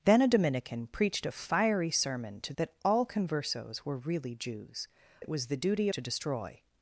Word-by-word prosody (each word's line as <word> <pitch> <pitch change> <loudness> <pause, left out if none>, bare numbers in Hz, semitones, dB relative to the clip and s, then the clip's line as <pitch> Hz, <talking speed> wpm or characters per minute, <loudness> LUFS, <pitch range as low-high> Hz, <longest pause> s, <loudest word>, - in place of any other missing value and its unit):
Then 215 +4 +10
a 265 - +7
Dominican 130 - +2
preached 200 - 0
a - - -3
fiery 205 -6 +2
sermon 120 -8 0
to 145 - -6
that 165 - -2
all 225 +5 +5
Conversos 150 - -3
were 145 -2 -4
really 140 -2 -4
Jews, 115 -2 -7 0.3
it - - -14
was 150 -6 -2
the 145 - -2
duty 205 +7 +2
to 195 - -2
destroy. 120 -4 -4
150 Hz, 175 wpm, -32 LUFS, 120-200 Hz, 0.3 s, Then